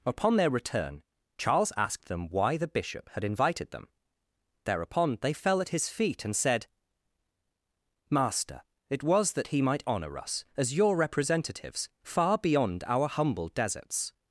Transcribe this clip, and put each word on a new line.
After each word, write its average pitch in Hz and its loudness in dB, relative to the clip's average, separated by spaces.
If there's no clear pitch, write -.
Upon 220 2
their 175 4
return 82 -2
Charles 170 2
asked - -2
them 87 -4
why 101 2
the 160 -4
bishop - -6
had 101 -4
invited 117 -2
them. 62 -14
Thereupon 107 0
they 147 0
fell 190 0
at 175 -4
his - -2
feet - -2
and 104 -2
said:" 120 0
Master, 127 0
it 143 -4
was 185 4
that - -4
he 143 2
might 135 0
honour 80 -2
us - -8
as 131 0
your 196 4
representatives, 151 -2
far 180 2
beyond 131 2
our 131 2
humble 98 0
deserts." - -4